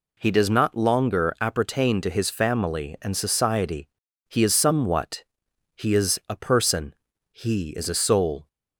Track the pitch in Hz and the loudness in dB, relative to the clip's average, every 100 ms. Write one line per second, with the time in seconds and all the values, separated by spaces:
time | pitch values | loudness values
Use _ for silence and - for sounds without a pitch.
0 | _ _ 110 101 101 110 143 113 113 123 | _ _ 2 2 4 2 2 0 2 2
1 | 131 98 82 - 113 120 110 - 131 104 | 2 0 -2 -2 -4 -2 -4 0 0 0
2 | 92 92 95 - 113 120 90 80 73 - | 0 -2 -2 -2 0 0 -2 -4 -8 -10
3 | 104 95 101 - 117 110 85 76 71 _ | -6 -6 -2 0 0 0 -2 -6 -10 _
4 | _ _ _ 117 107 - 156 156 110 80 | _ _ _ 0 2 4 2 2 0 0
5 | - - _ _ _ _ _ - 110 104 | -2 -14 _ _ _ _ _ -8 0 2
6 | 95 - - 104 - 127 - 87 71 _ | 2 -2 -6 -12 0 2 2 -2 -6 _
7 | _ _ _ - 113 107 80 82 82 85 | _ _ _ -8 -4 -2 -4 -8 -6 -4
8 | - 104 87 71 - _ _ | 2 2 2 -4 -12 _ _